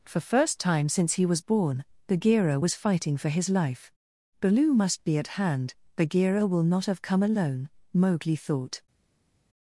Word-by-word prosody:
For 175 Hz, -, -4 dB
first 270 Hz, -, +1 dB
time 155 Hz, -5 st, +1 dB
since 165 Hz, +1 st, +2 dB
he 185 Hz, -, +1 dB
was 175 Hz, -3 st, +1 dB
born, 160 Hz, -9 st, -1 dB, 0.2 s
Bagheera 185 Hz, -6 st, +2 dB
was 175 Hz, +3 st, +1 dB
fighting 170 Hz, -9 st, -1 dB
for 155 Hz, +3 st, -3 dB
his 180 Hz, +4 st, -1 dB
life. 160 Hz, -10 st, -2 dB, 0.5 s
"Baloo 265 Hz, +10 st, +3 dB
must 195 Hz, -7 st, +2 dB
be 155 Hz, -3 st, 0 dB
at 150 Hz, -, -3 dB
hand; 145 Hz, -10 st, -3 dB, 0.2 s
Bagheera 185 Hz, +5 st, +2 dB
will 175 Hz, -4 st, +1 dB
not 185 Hz, +3 st, +1 dB
have 195 Hz, -4 st, -3 dB
come 190 Hz, +1 st, +1 dB
alone," 155 Hz, -10 st, -1 dB, 0.2 s
Mowgli 170 Hz, -4 st, +2 dB
thought. 140 Hz, -3 st, -5 dB
175 Hz, 160 wpm, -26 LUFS, 150-195 Hz, 0.5 s, Baloo